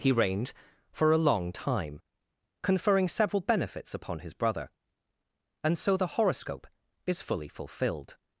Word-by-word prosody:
He 135 - +5
reigned 115 0 +2 0.4
for 155 0 +4
a 160 - +6
long 110 - +3
time, 85 - -3 0.6
conferring 190 0 +4
several 205 +2 +3
benefits 175 - -1
upon - - -6
his - - -10
brother. - - -1 0.9
And 160 +2 +2
so 195 +3 +3
the 185 -2 -2
horoscope 225 - +1 0.4
is 180 +1 0
fully 80 - -4
fulfilled. - - -5
155 Hz, 135 wpm, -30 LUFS, -, 0.9 s, a